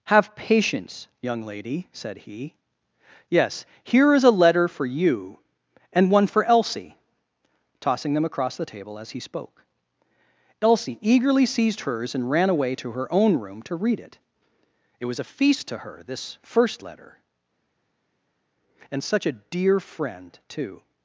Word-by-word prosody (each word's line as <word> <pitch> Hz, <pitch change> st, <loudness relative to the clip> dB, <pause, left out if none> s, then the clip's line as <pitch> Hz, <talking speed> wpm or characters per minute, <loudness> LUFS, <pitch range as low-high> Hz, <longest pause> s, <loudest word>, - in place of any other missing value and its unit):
"Have 210 Hz, +2 st, +4 dB
patience, 210 Hz, -, 0 dB
young 120 Hz, -2 st, -5 dB
lady," 115 Hz, -, -8 dB
said -, -, -11 dB
he. 125 Hz, +9 st, -13 dB, 0.7 s
"Yes, -, -, +1 dB, 0.2 s
here 280 Hz, +4 st, +6 dB
is 280 Hz, -2 st, +5 dB
a 250 Hz, -, +10 dB
letter 175 Hz, -3 st, +5 dB
for 170 Hz, -5 st, -6 dB
you, 125 Hz, -, -2 dB, 0.5 s
and 185 Hz, +2 st, +4 dB
one 205 Hz, 0 st, +6 dB
for 215 Hz, +3 st, +2 dB
Elsie," 235 Hz, -1 st, +1 dB, 0.8 s
tossing 145 Hz, -2 st, -2 dB
them 150 Hz, +2 st, +1 dB
across 135 Hz, -5 st, -4 dB
the 165 Hz, -, -5 dB
table 105 Hz, -5 st, -14 dB
as 110 Hz, -, -13 dB
he -, -, -9 dB
spoke. -, -, -12 dB, 1.0 s
Elsie 220 Hz, -, +2 dB
eagerly 260 Hz, +4 st, +4 dB
seized 225 Hz, -4 st, 0 dB
hers 120 Hz, -3 st, -5 dB
and 125 Hz, -3 st, -4 dB
ran 170 Hz, +7 st, +3 dB
away 135 Hz, -8 st, 0 dB
to 125 Hz, -1 st, -9 dB
her 130 Hz, +3 st, -7 dB
own 195 Hz, +1 st, +4 dB
room 105 Hz, 0 st, -12 dB
to 175 Hz, -, -7 dB
read 220 Hz, +5 st, -1 dB
it. -, -, -20 dB, 0.8 s
It 120 Hz, -, -7 dB
was 125 Hz, 0 st, -6 dB
a -, -, -3 dB
feast 280 Hz, +1 st, +1 dB
to -, -, -8 dB
her, -, -, -15 dB
this -, -, -9 dB
first 235 Hz, -1 st, 0 dB
letter, -, -, -18 dB, 1.7 s
and 135 Hz, 0 st, -6 dB
such 210 Hz, -3 st, -1 dB
a 165 Hz, -, -1 dB
dear 180 Hz, -, 0 dB
friend, 110 Hz, -, -10 dB
too. -, -, -9 dB
170 Hz, 155 wpm, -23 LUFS, -, 1.7 s, a